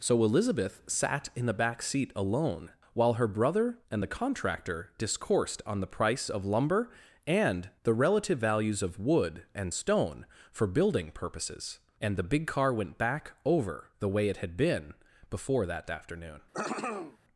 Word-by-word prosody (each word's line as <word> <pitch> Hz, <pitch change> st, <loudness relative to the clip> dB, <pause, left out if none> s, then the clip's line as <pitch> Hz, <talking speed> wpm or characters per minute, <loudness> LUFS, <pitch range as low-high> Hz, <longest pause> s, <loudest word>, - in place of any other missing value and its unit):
So 120 Hz, -2 st, +5 dB
Elizabeth 200 Hz, -, +3 dB
sat 140 Hz, 0 st, +1 dB
in 120 Hz, -, -2 dB
the 115 Hz, -, +2 dB
back 115 Hz, +1 st, 0 dB
seat 135 Hz, -2 st, 0 dB
alone, 100 Hz, -1 st, -1 dB, 0.2 s
while 120 Hz, 0 st, +5 dB
her 120 Hz, 0 st, +2 dB
brother 215 Hz, -, +2 dB
and -, -, -1 dB
the -, -, -2 dB
contractor 250 Hz, +1 st, -3 dB
discoursed -, -, 0 dB
on 105 Hz, -2 st, -3 dB
the 95 Hz, -, -7 dB
price 115 Hz, +4 st, +1 dB
of 100 Hz, -2 st, -4 dB
lumber 150 Hz, -, +2 dB, 0.4 s
and 100 Hz, -, +2 dB
the 115 Hz, -, +5 dB
relative 185 Hz, -, +4 dB
values 110 Hz, -2 st, +1 dB
of 90 Hz, -2 st, -3 dB
wood 95 Hz, -, +1 dB
and 95 Hz, -4 st, -4 dB
stone -, -, 0 dB, 0.2 s
for 110 Hz, -, +1 dB
building 125 Hz, -, +2 dB
purposes, 85 Hz, -8 st, -7 dB, 0.2 s
and 105 Hz, -3 st, -1 dB
the 90 Hz, -2 st, -2 dB
big 150 Hz, +2 st, +2 dB
car 135 Hz, -4 st, +2 dB
went 105 Hz, -6 st, -4 dB
back -, -, -2 dB
over -, -, +1 dB
the 100 Hz, -, 0 dB
way 105 Hz, +1 st, +2 dB
it 100 Hz, -, -1 dB
had 85 Hz, -4 st, -8 dB
been 75 Hz, -, +1 dB, 0.3 s
before -, -, 0 dB
that -, -, -6 dB
afternoon. 85 Hz, -3 st, -9 dB
110 Hz, 160 wpm, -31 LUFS, 100-140 Hz, 0.4 s, So